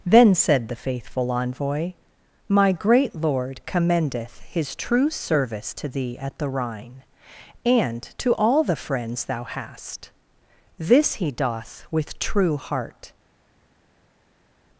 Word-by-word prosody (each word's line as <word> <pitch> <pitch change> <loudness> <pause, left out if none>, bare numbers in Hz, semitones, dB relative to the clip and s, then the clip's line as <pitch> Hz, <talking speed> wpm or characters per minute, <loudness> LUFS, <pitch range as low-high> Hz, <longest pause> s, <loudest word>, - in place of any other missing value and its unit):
Then 225 +2 +9
said 140 -8 +4
the 120 - -6
faithful 125 0 -4
envoy, 140 +7 -2 0.5
"My 200 -1 +5
great 230 +8 +3
lord 135 -5 -2
commendeth 160 -10 -1
his 160 -5 -3
true 255 +5 +2
service 135 - -2
to - - -5
thee 125 -3 -5
at 135 0 -7
the 145 -3 -2
Rhine, 125 -1 -6 0.6
and 220 - +2 0.2
to 245 -2 +2
all 245 +9 +4
the - - 0
friends 120 -3 -4
thou 120 -3 -4
hast. 120 - -9 0.7
This 245 - +5
he 175 -7 -2
doth 120 -4 -5
with 160 -2 -2
true 180 -8 +1
heart. 140 - -7
145 Hz, 120 wpm, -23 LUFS, 125-185 Hz, 0.7 s, Then